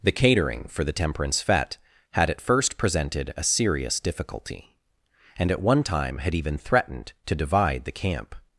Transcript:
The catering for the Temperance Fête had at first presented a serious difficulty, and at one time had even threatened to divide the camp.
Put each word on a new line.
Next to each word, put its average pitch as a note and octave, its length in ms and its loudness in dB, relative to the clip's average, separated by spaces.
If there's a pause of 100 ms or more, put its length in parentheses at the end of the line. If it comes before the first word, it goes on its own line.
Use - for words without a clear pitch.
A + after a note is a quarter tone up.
The - 80 6
catering D#2 560 2
for - 160 -4
the D2 100 0
Temperance D2+ 500 -2
Fête E2 340 2 (340)
had E2 180 2
at - 120 -6
first - 360 0
presented D2+ 600 -2
a D2 60 -6
serious D2 560 0
difficulty, - 760 -8 (640)
and F2 140 2
at - 100 -2
one C3 220 4
time C#2 340 -2
had D#2 160 -2
even D2+ 240 -2
threatened - 560 0 (120)
to - 100 -2
divide D2+ 480 2
the - 80 -8
camp. D2 420 -4 (240)